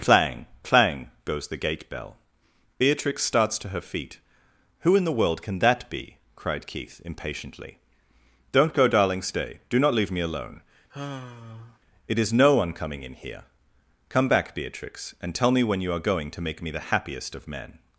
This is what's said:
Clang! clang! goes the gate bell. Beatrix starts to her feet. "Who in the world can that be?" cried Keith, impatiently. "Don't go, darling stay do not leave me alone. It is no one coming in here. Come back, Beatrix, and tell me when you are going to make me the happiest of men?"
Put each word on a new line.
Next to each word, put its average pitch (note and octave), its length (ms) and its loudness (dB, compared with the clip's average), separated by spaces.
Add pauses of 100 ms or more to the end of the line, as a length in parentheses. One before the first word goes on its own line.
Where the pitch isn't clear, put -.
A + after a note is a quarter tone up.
Clang! D2 460 4 (160)
clang! E2 480 2 (140)
goes D2+ 220 -4
the D#2+ 100 -8
gate D#2+ 300 -4
bell. G#1+ 300 -12 (640)
Beatrix C#3+ 440 0
starts - 360 2
to G2+ 100 -10
her F#2 120 -6
feet. - 380 -10 (600)
"Who F3+ 160 4
in G3 80 4
the E3 80 0
world F#2+ 320 2
can G2 160 -4
that A#2+ 320 2
be?" - 260 -10 (180)
cried D2 300 -4
Keith, - 380 -12
impatiently. - 760 -10 (760)
"Don't D3+ 180 6
go, C3 160 6
darling G2 340 4
stay C2+ 460 -6
do A#2+ 100 2
not C#3 160 4
leave G#2+ 160 2
me F2+ 120 -2
alone. D2 400 -6 (1500)
It A2+ 100 -2
is A2 140 2
no C3+ 240 8
one F2 160 2
coming D2 320 -8
in B1+ 120 -14
here. G#1 280 -14 (640)
Come C3 220 0
back, G#2 260 2
Beatrix, - 680 -10
and F2 140 -6
tell B2 160 2
me B2+ 140 4
when G2 160 2
you F2+ 100 -2
are E2+ 80 0
going E2 320 -2
to - 100 -10
make D#2+ 200 -6
me E2 100 -6
the D#2 80 -6
happiest D2 560 -4
of C2+ 100 -12
men?" C#2 340 -12 (200)